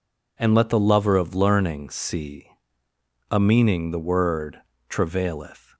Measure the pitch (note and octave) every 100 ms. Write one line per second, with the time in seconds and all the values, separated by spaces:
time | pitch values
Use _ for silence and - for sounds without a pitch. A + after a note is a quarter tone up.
0 | _ _ _ _ A2+ A2 A2+ A2+ G#2 G#2
1 | G#2 F#2+ F2 F#2+ G2 G2+ F#2 D2 C#2+ -
2 | - E2+ D2 C#2+ - _ _ _ _ _
3 | _ _ _ G#2+ G2+ A#2 A#2 F2 E2 E2
4 | E2 F2+ F2 D#2+ D2+ - _ _ _ -
5 | E2+ F#2 F#2 D#2 C#2+ - _